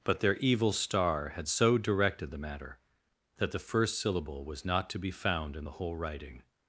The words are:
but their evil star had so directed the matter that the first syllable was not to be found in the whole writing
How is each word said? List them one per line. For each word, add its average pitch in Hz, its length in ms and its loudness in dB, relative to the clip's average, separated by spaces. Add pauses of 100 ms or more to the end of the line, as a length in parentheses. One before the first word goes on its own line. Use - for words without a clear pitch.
but 95 160 2
their 101 180 4
evil 113 340 4
star 85 580 0
had 78 180 -6
so 120 300 6
directed 98 540 2
the 71 60 -8
matter 73 420 -10 (580)
that 95 140 0
the 95 80 -4
first 113 400 0
syllable 73 460 -2
was 76 200 -8
not 92 260 0
to - 80 -6
be 92 120 -4
found 80 440 -2
in 73 100 -8
the 73 80 -8
whole 85 240 -4
writing 71 480 -8 (240)